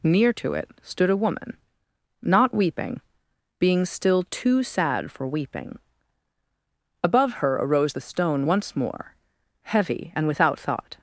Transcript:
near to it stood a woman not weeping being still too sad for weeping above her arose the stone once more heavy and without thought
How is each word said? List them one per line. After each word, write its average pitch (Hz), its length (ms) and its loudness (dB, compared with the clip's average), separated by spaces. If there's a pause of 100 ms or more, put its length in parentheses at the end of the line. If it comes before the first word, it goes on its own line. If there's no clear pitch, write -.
near 208 300 4
to - 200 -4
it - 160 -6 (120)
stood - 280 0
a 196 60 4
woman - 420 -4 (640)
not 208 320 4
weeping - 480 -2 (580)
being 180 260 4
still 185 380 0
too 254 400 -2
sad 131 480 -2
for - 160 -8
weeping 135 500 -6 (1300)
above 240 300 2
her 135 240 0
arose 143 360 2
the - 100 -8
stone 151 480 -2
once 196 300 0
more - 400 -6 (460)
heavy - 520 -2
and 156 140 0
without 151 300 2
thought - 340 -6 (120)